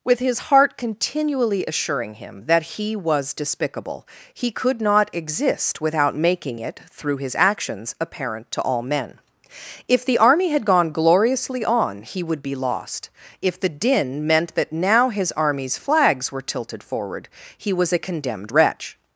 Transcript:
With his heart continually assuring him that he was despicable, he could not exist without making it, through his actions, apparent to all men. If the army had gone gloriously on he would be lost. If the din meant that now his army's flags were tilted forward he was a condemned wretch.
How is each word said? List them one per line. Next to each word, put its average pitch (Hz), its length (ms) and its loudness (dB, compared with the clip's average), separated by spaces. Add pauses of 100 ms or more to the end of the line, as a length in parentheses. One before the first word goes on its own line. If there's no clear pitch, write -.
With 247 160 2
his 247 200 0
heart - 400 4
continually 240 880 -2
assuring 120 500 -4
him 104 300 -14
that 165 340 2
he 214 160 -2
was 156 380 0
despicable, 135 760 -6 (260)
he 247 160 -4
could 247 300 -2
not 208 340 4
exist 170 680 -2
without 147 340 2
making 151 440 0
it, 117 200 -8 (100)
through 143 280 -4
his 131 180 -6
actions, 120 640 0
apparent 117 520 -6
to - 100 -4
all 123 200 -2
men. 127 380 -4 (680)
If 247 160 4
the 247 120 2
army 311 340 4
had 285 120 0
gone 175 300 2
gloriously 220 720 2
on 113 380 0
he 180 200 -6
would 160 180 -2
be 139 140 -4
lost. 123 540 -4 (320)
If 185 180 0
the 190 80 0
din 151 580 0
meant 160 300 2
that 160 160 0
now 208 380 2
his 196 240 -2
army's 143 440 -2
flags 208 540 0
were 135 100 -6
tilted 113 420 -8
forward 101 440 -6 (300)
he 202 160 -2
was 175 180 0
a 175 60 2
condemned 120 560 -6
wretch. - 480 2 (160)